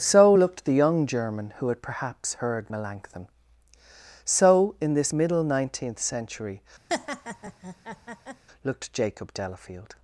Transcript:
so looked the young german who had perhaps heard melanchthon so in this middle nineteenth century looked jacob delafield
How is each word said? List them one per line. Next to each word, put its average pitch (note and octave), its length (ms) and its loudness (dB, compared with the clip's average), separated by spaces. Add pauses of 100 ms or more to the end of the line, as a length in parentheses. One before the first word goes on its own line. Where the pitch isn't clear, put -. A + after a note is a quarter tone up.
so G3+ 320 8
looked F3+ 340 4
the C3+ 100 0
young D3+ 320 2
german G#2+ 500 -6
who B2 140 -4
had A#2 120 -6
perhaps - 520 -10
heard A2+ 360 -6
melanchthon G2+ 600 -12 (960)
so F#3 520 4
in D3+ 140 0
this D3 220 0
middle E3 320 0
nineteenth C3+ 560 -4
century A2 640 -8 (2000)
looked - 300 -10
jacob G#2+ 400 -6
delafield F#2 600 -12 (120)